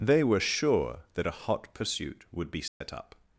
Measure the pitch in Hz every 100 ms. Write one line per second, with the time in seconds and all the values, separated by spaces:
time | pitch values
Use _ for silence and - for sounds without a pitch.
0 | 110 151 135 101 - - 151 104 64 62
1 | - - 82 - - 107 - - 110 -
2 | 73 - - - 85 82 - _ - -
3 | - - _